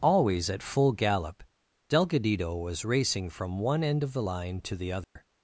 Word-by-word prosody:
Always 100 - +4
at 95 0 -4
full 140 0 +3
gallop, 100 -6 -1 0.4
Delgadito 110 - +2
was 85 -1 -5
racing 115 -6 +1
from 90 +3 -6
one 140 +9 +1
end 150 -1 +1
of 140 -2 -3
the 130 -4 -2
line 90 -2 -5
to 95 - -6
the 90 0 -5
other. 95 -2 -9
100 Hz, 175 wpm, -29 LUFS, 90-135 Hz, 0.4 s, Always